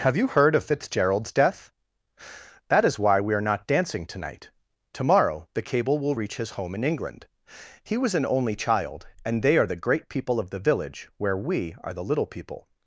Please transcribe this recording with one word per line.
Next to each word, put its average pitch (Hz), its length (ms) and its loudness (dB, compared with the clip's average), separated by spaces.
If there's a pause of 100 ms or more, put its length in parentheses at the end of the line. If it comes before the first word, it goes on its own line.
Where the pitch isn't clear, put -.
Have 131 160 2
you 233 80 2
heard 156 300 6
of 131 80 2
Fitzgerald's 104 680 0
death?" - 420 0 (1000)
"That 208 160 4
is 151 120 0
why 101 220 4
we 104 140 0
are 104 80 2
not 104 240 -2
dancing 139 400 -2
tonight. 76 440 -12 (440)
Tomorrow 127 580 0
the 117 100 -2
cable 127 360 0
will 143 180 -2
reach 110 240 -4
his 113 140 -6
home 92 240 -6
in 110 80 -4
England. 123 420 -4 (580)
He 220 140 -4
was 247 160 0
an 156 100 0
only 123 320 0
child, 90 520 -2 (180)
and 117 160 0
they 143 160 4
are 123 80 4
the 90 100 -4
great 123 320 -2
people 123 320 -2
of 95 120 -6
the 98 80 -6
village 95 580 -2
where 101 180 0
we 104 480 -4
are 92 120 -8
the 90 80 -6
little 120 240 0
people. - 400 -12 (180)